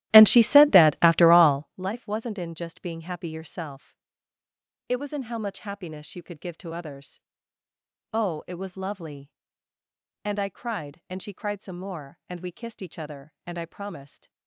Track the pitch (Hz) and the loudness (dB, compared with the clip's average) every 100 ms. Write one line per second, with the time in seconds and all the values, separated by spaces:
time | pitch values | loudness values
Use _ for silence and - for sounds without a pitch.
0 | _ 220 220 240 220 285 294 185 156 - | _ 8 10 8 6 6 8 8 6 4
1 | 165 165 165 170 160 139 - - 185 240 | 2 6 6 8 6 2 -6 -10 -8 -8
2 | - 214 226 202 170 165 170 - 175 165 | -8 -6 -6 -8 -8 -8 -10 -8 -10 -10
3 | 160 175 165 160 160 - 156 135 _ _ | -10 -10 -8 -8 -10 -10 -10 -12 _ _
4 | _ _ _ _ _ _ _ _ _ 247 | _ _ _ _ _ _ _ _ _ -6
5 | 285 294 226 233 208 - 208 202 170 151 | -4 -8 -6 -6 -6 -8 -12 -10 -10 -12
6 | 147 180 - 156 175 160 170 165 160 139 | -12 -14 -14 -12 -12 -10 -10 -10 -10 -14
7 | - - _ _ _ _ _ _ _ _ | -16 -20 _ _ _ _ _ _ _ _
8 | _ 220 208 151 - 175 190 190 190 208 | _ -4 -2 -4 -8 -8 -8 -6 -8 -6
9 | 160 143 143 _ _ _ _ _ _ _ | -10 -12 -16 _ _ _ _ _ _ _
10 | _ _ 208 208 202 - 240 202 147 - | _ _ -6 -4 -6 -6 -8 -6 -8 -14
11 | _ 185 208 - 208 202 - 175 190 175 | _ -10 -10 -8 -8 -8 -10 -10 -8 -10
12 | 139 - _ 180 180 - 233 - 185 - | -12 -20 _ -10 -10 -10 -12 -10 -12 -10
13 | 151 143 143 _ - 170 170 - 202 156 | -10 -12 -16 _ -12 -10 -10 -10 -10 -10
14 | 143 - - _ | -14 -20 -20 _